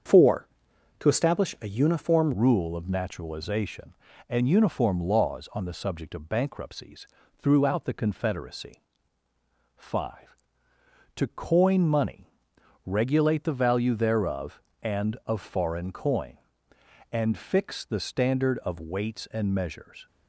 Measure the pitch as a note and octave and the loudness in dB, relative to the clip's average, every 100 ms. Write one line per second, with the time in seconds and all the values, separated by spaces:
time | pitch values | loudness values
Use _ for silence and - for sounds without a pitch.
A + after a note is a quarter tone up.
0 | - F#3 C3+ E2 - _ _ _ _ _ | 8 8 8 4 -6 _ _ _ _ _
1 | D3+ - E3 F3 F#3+ - G#2+ G#2 D3+ E3 | 2 2 0 2 -2 -4 -8 0 0 0
2 | - E3 D#3+ G2+ B2 A2 E2 E2+ E2+ F#2 | 0 2 2 2 2 2 0 -6 -4 -4
3 | F2+ - E2 D#2 E2+ G#2 G#2 - - - | -4 -8 -8 -8 -4 -4 -4 -10 -18 -20
4 | _ - - B2 B2 G3 G#3 - A2+ F2+ | _ -20 -6 -2 2 4 2 2 0 2
5 | F2 A2 D#2+ C2+ - G#2+ F2+ E2+ G2+ E2 | 2 2 2 -2 -10 -8 -6 -6 -6 -6
6 | D#2+ E2 D2+ A2 C#3+ - D2+ - - - | -10 -12 -4 -4 -4 -8 -12 -14 -18 -20
7 | - _ _ _ C#3+ C#3+ C#3 C#3 - A2+ | -20 _ _ _ 2 4 2 0 -6 -2
8 | A2 - A2 F2+ B1+ - B1 - _ _ | -2 0 -4 -4 -8 -14 -16 -18 _ _
9 | _ _ _ _ _ _ _ _ - G2+ | _ _ _ _ _ _ _ _ -4 -4
10 | C#2+ - - _ _ _ _ _ _ _ | -4 -12 -20 _ _ _ _ _ _ _
11 | _ - - - - E3+ F#3+ F#3+ E3 D3 | _ -6 -6 -6 2 4 4 4 2 2
12 | A#2 - - _ _ _ _ _ - G2+ | 0 -6 -20 _ _ _ _ _ -4 -2
13 | B2 D3+ D3+ D#3 D#3+ C3 B2 B2 B2 A2 | 2 2 2 0 -2 0 2 4 2 2
14 | A2+ A2+ F2 C#2 C#2+ - _ _ A2 G2+ | 2 2 0 -4 -8 -12 _ _ -4 -2
15 | G#2 A2 - A2 - G2+ E2+ E2+ F2+ - | -2 -4 -4 -6 -4 -2 -2 -2 -6 -4
16 | C#3+ A2+ B1+ - _ _ _ _ _ - | -2 -2 -4 -14 _ _ _ _ _ -20
17 | - A#2 A2+ G#2 - F#3 - - - G#2 | -8 -2 -2 -2 0 -2 -2 -14 -6 -6
18 | - - B2+ C3 C3 B2 F#2+ D#2+ E2 F#2 | -4 -2 0 0 0 -2 -4 -8 -6 -4
19 | A2 - - A2+ G2+ G2 F2 - - - | -4 -8 -10 -4 -2 0 -2 -8 -18 -20
20 | - _ | -20 _